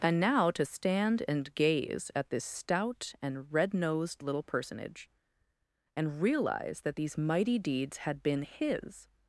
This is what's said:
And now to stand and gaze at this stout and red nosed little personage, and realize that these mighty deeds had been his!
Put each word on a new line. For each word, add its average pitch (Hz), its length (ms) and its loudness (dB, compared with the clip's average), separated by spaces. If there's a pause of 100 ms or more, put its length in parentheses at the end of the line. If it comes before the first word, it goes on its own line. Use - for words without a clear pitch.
And 170 180 4
now 202 320 4
to 156 140 0
stand 208 600 0
and 143 260 -2
gaze - 600 0
at 139 160 -2
this 120 120 -2
stout - 760 -4
and 135 320 -6
red 170 200 4
nosed 165 500 0
little 143 220 -2
personage, - 680 -6 (880)
and 151 240 -2
realize 233 600 0
that 147 140 -4
these 151 220 -4
mighty 180 420 2
deeds 139 380 -2
had 147 260 -6
been 143 200 2
his! - 680 -4 (220)